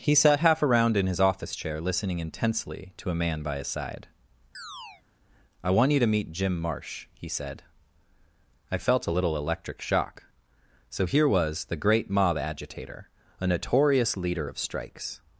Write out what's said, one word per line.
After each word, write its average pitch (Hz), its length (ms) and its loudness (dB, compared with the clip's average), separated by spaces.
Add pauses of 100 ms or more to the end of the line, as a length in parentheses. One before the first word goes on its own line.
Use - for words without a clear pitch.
He 147 120 4
sat 147 240 4
half 160 240 4
around 117 340 4
in 95 80 4
his 90 140 0
office 95 360 2
chair 78 240 -4
listening 90 380 -2
intensely 87 800 -4
to - 140 -4
a 85 40 0
man 82 280 0
by 71 160 -4
his 69 100 -8
side. - 400 -8 (1500)
"I 90 60 -2
want 113 220 4
you 143 80 4
to 120 80 4
meet 107 240 0
Jim 90 280 0
Marsh," 80 540 -6
he - 160 -12
said. 69 320 -8 (1080)
I 92 80 -2
felt 127 260 2
a - 60 0
little 85 260 2
electric 78 460 -4
shock. 80 420 -2 (680)
So - 160 -2
here 143 220 2
was 82 380 2
the - 100 -4
great 107 340 2
mob 95 280 2
agitator, - 720 -8 (320)
a 92 60 0
notorious 127 680 2
leader 87 340 -2
of 65 120 -10
strikes. - 640 -8 (160)